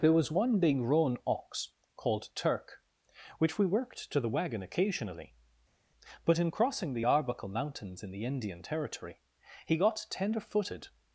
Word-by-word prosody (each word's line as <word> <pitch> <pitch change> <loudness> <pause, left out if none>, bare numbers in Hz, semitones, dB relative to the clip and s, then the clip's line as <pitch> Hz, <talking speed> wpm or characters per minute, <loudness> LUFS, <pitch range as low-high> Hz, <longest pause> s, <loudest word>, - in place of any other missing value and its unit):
"There 160 0 +8
was 160 -3 +4
one 210 +6 +3
big 150 -6 +4
roan 130 0 +3
ox, - - -2 0.2
called - - -1
Turk, - - -2 0.5
which 160 +3 +1
we 200 - +6
worked 235 +7 -2
to 145 - +3
the 115 -4 -2
wagon 110 -5 -1
occasionally, 110 - -2 0.9
but 165 0 +6
in 170 -1 +2
crossing 220 - +1
the 115 -1 -1
Arbuckle 125 -6 +2
Mountains 105 -6 -5
in 100 - -8
the 100 +5 -6
Indian 105 -10 -4
Territory, - - -5 0.5
he 160 - +4
got 215 +3 +2
tender 215 +4 -1
footed. 210 - -3
155 Hz, 155 wpm, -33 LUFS, 120-195 Hz, 0.9 s, There